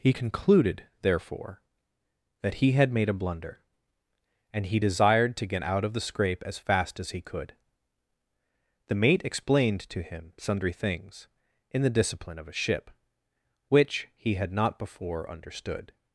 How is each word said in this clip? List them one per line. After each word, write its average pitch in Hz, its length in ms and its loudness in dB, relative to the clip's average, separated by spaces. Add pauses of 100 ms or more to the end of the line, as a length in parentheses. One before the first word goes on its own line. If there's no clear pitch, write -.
He 131 120 4
concluded, 127 720 2 (160)
therefore, 92 600 -2 (800)
that 101 140 -2
he 135 160 4
had 131 220 4
made 107 160 2
a 104 40 0
blunder, 87 460 -6 (920)
and 104 140 -4
he 107 120 0
desired 107 600 4
to 110 100 -4
get 92 160 -4
out 95 200 0
of 107 100 -4
the 117 60 -4
scrape 92 460 -2
as 101 140 -10
fast 92 420 -2
as 92 120 -8
he 90 100 -8
could. - 320 -10 (1300)
The 117 60 0
mate 120 300 4
explained 123 640 0
to 92 140 -6
him 82 340 -12
sundry 95 380 -2
things, - 540 -6 (420)
in 131 100 -2
the 135 80 2
discipline 104 500 -2
of 80 80 -14
a 76 60 -16
ship, - 380 -4 (800)
which - 440 4
he 110 200 -2
had 90 180 -4
not 107 260 -2
before 87 520 -8
understood. 82 640 -10 (220)